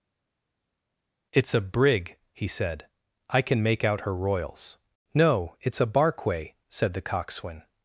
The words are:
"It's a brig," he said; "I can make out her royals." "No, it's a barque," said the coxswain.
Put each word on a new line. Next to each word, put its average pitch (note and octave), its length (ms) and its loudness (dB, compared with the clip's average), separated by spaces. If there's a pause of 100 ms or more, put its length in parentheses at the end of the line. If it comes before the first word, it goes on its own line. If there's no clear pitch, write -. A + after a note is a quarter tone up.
(1300)
"It's - 220 2
a A#2+ 60 4
brig," G#2 580 0 (160)
he G#2 140 -6
said; E2 380 -4 (420)
"I C3 140 2
can A2 200 0
make A2 220 2
out G#2+ 160 0
her F#2+ 160 -4
royals." F#2 640 -4 (340)
"No, C3+ 460 2
it's - 200 -2
a B2 60 4
barque," A2 680 0 (160)
said G2 260 -2
the F#2+ 80 -6
coxswain. F2 600 -4 (220)